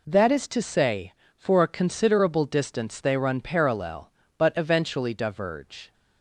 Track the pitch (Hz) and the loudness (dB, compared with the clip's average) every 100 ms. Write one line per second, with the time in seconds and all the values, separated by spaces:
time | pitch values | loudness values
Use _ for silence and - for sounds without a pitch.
0 | - 185 233 277 - 247 - 180 135 104 | 2 4 4 2 0 -6 -2 0 0 -2
1 | 87 _ _ _ - 185 165 - 180 - | -8 _ _ _ 2 4 4 0 -2 0
2 | 220 208 190 156 147 147 135 127 113 - | 2 4 2 0 0 -2 -2 -6 -8 -4
3 | 139 135 135 131 - 170 143 107 85 80 | -2 0 -2 -4 -2 0 0 0 -6 -10
4 | - _ _ _ 160 170 156 165 160 147 | -16 _ _ _ 0 0 0 0 0 -4
5 | 123 110 113 98 92 78 69 - - _ | -6 -4 -6 -4 -8 -10 -14 -20 -20 _
6 | _ _ | _ _